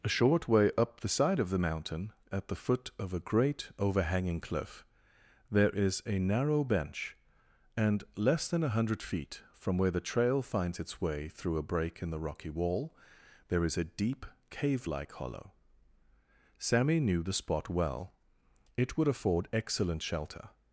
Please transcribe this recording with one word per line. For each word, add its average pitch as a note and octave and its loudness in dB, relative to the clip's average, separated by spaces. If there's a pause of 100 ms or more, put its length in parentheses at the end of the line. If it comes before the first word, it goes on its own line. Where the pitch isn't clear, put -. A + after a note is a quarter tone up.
A A2 0
short D3 4
way G#2+ 8
up - 0
the - -4
side E3+ 2
of F#2+ 0
the F#2+ 2
mountain D#2+ -2 (200)
at G2 -6
the F#2+ -4
foot - -2
of F#2 -6
a F2+ -2
great B2+ 0
overhanging F#2 0
cliff, - -6 (680)
there G2+ 6
is G2 0
a G#2 0
narrow C3 2
bench, G2 -2 (600)
and G#2+ 2 (120)
less B2 2
than E3 0
a B2 0
hundred A2 0
feet - -6 (100)
from - -2
where F#2 4
the E2+ 0
trail B2 0
finds F2 -2
its - -8
way D2+ -2
through E2 -2
a D2+ 0
break E2 -2
in F2 -4
the D#2+ -4
rocky D#2 -8
wall, F2 -2 (540)
there F2 4
is E2 0
a F2 0
deep G2+ -4 (240)
cave C#3 -2
like D2+ -4
hollow. A#1+ -10 (1080)
Sammy C#3+ 2
knew F2 2
the F#2 -2
spot - -2
well. E2+ -2 (640)
It B2 0
would D#3 4
afford F#2 2
excellent F2+ -2
shelter. - -6 (220)